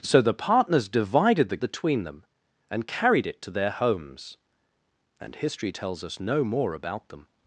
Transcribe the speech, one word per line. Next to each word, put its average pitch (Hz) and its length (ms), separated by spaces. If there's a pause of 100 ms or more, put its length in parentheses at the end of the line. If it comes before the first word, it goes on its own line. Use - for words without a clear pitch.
So - 160
the 110 140
partners 175 560
divided 123 600
the 98 100
between 139 440
them, 76 200 (460)
and 113 180
carried 202 380
it - 160
to - 80
their 98 200
homes; 87 680 (840)
and - 160
history 110 380
tells 92 320
us - 160
no 131 200
more 113 320
about 85 360
them. 73 160 (220)